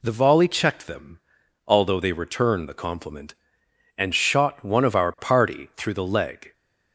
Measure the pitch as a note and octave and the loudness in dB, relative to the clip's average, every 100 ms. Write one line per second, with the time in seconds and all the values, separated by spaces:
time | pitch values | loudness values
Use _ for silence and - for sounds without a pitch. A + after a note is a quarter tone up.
0 | B2 A2 C3+ D#3 F3 - D#3+ - - D2+ | -6 2 4 6 4 2 -2 -2 -14 -14
1 | C#2+ E2+ _ _ _ _ - G#2 F#2+ F#2+ | -14 -20 _ _ _ _ 2 4 4 0
2 | F#2 E2 E2+ - A#2+ G2 D2+ - E2+ E2 | 0 -2 -6 0 0 0 -4 -8 -8 -8
3 | D#2 D2 D2 - _ _ _ _ _ - | -10 -14 -16 -20 _ _ _ _ _ -6
4 | G2 - - C#3 C#3+ - G2+ A2+ C3 G2+ | -4 -2 0 0 0 -4 -2 0 2 2
5 | F2 - - B2+ A2 C#2 C2+ - - G2 | 0 -4 0 2 2 -2 -18 -10 -6 -6
6 | F#2 G#2+ D2+ - - _ _ _ _ | -2 -2 -4 -8 -20 _ _ _ _